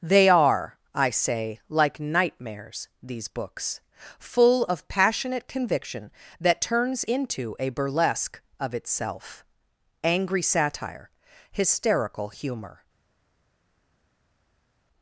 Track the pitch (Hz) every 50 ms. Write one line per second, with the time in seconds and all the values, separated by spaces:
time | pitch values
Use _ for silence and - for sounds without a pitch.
0 | - 160 190 202 190 190 180 170 151 139 113 92 82 - - _ _ _ _ 139
1 | 139 131 120 - - - 120 113 113 110 107 - _ _ 151 156 151 147 - -
2 | 151 147 156 175 185 160 _ _ 127 117 107 104 104 - - - - _ _ _
3 | - 127 123 117 110 - _ 120 107 - _ - - - - - _ _ _ _
4 | - - - _ - - - 247 240 240 254 254 233 - 180 - _ _ - 202
5 | 190 214 220 - - 254 254 247 - - - 262 254 214 170 139 - - - 113
6 | 104 - _ - - - - _ 165 175 170 - - - 233 233 240 254 262 247
7 | - - 233 269 277 - - - 123 113 104 - 131 135 123 139 139 139 135 160
8 | 170 147 113 - - - - - _ _ _ _ 139 123 117 117 _ - - -
9 | 113 107 95 - - - - - _ _ _ _ _ _ _ _ _ _ _ _
10 | - 165 170 185 190 180 190 185 165 - - 170 151 147 - - - 87 85 -
11 | - _ _ _ _ _ - - _ _ - - 196 - - - - 233 196 143
12 | 113 101 - - 104 107 - - - 135 123 113 104 90 - - _ _ _ _
13 | _ _ _ _ _ _ _ _ _ _ _ _ _ _ _ _ _ _ _ _
14 | _ _ _ _ _ _ _ _ _ _ _ _ _ _ _ _ _ _ _ _